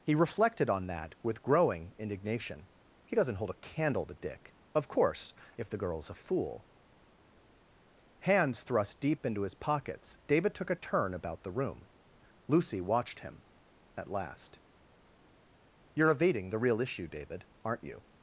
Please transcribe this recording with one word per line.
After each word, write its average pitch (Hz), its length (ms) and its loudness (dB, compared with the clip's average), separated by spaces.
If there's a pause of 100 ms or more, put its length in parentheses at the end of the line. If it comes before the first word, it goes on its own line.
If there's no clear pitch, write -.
He 151 120 4
reflected 170 520 4
on 95 200 0
that 82 340 -6
with 110 220 -2
growing 117 560 4
indignation. 101 680 -6 (380)
"He - 100 -6
doesn't 139 200 2
hold 95 160 -4
a - 100 -10
candle 131 460 -2
to 76 80 -14
Dick. - 400 -10 (180)
Of 151 140 0
course, - 480 0 (220)
if 107 120 -8
the 107 80 -4
girl's 85 320 -4
a 98 60 -12
fool" 90 540 -4 (1500)
Hands 170 420 4
thrust 104 380 0
deep 147 240 0
into 107 160 -2
his 98 140 -2
pockets - 640 -4 (100)
David 165 260 4
took 180 160 -6
a 175 80 0
turn 107 340 -2
about 82 300 -8
the 95 80 -8
room. 101 340 -4 (640)
Lucy 131 340 2
watched 110 380 0
him. - 240 -14 (540)
At 95 100 -8
last: 90 540 -8 (1400)
"You're 160 140 6
evading 135 400 2
the 110 80 0
real 117 220 4
issue, 104 280 -4
David, 76 360 -10 (200)
aren't 113 180 -4
you?" 62 200 -12 (200)